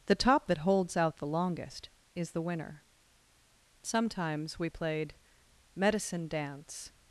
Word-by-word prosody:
The 200 - +6
top 265 +5 +6
that 175 -3 +2
holds 190 +1 +3
out 165 -1 +3
the 145 - -6
longest 165 -2 -3 0.3
is 170 -2 -4
the 170 - -2
winner. 165 -3 -6 1.0
Sometimes 170 -10 -1
we 170 -1 -1
played 155 -2 -3 0.6
"medicine 195 -3 +1
dance." 150 -2 -6
170 Hz, 125 wpm, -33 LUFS, 155-190 Hz, 1.0 s, The